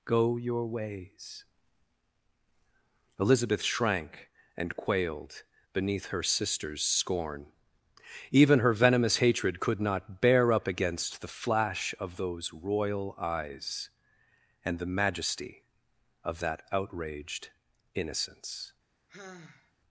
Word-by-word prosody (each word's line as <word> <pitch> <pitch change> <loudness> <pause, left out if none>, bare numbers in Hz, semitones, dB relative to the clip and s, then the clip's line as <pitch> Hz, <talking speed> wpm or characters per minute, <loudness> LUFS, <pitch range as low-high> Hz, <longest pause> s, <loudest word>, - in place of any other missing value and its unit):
Go 115 +1 +3
your 120 0 -3
ways." 105 -5 -9 1.7
Elizabeth 110 +1 +4
shrank 95 -10 -1 0.3
and - - -4
quailed 85 -5 -3 0.3
beneath 95 0 -2
her - - -4
sister's 75 -1 0
scorn. 75 -5 0 0.8
Even 145 +1 +9
her 120 0 +5
venomous 120 0 +6
hatred 110 -7 +2
could 115 -3 -1
not 95 -2 -3
bear 125 -1 +7
up 110 - +1
against 90 -2 -2
the - - -9
flash 110 -5 -1
of 90 -2 -8
those 85 -2 -5
royal 100 +3 -3
eyes, 80 -5 -5 0.8
and 85 0 -2
the 90 - -5
majesty 90 -3 -2 0.6
of 85 0 -6
that 80 -2 -4
outraged 85 -7 -5 0.4
innocence. - - -5
95 Hz, 100 wpm, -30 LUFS, 85-115 Hz, 1.7 s, Even